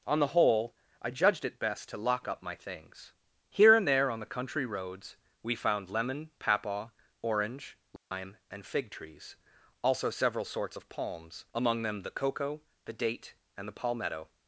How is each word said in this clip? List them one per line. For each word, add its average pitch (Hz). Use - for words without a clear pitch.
On 151
the 147
whole, 127
I 123
judged 165
it 123
best 107
to 113
lock 120
up 101
my 87
things. -
Here 220
and 214
there 135
on 113
the -
country 131
roads 95
we 117
found 104
lemon, 127
papaw, 104
orange, 110
lime, 95
and 101
fig 131
trees; -
also 127
several 113
sorts 104
of -
palms, 85
among 117
them 104
the 92
cocoa, 143
the 117
date, 113
and 101
the 104
palmetto. 95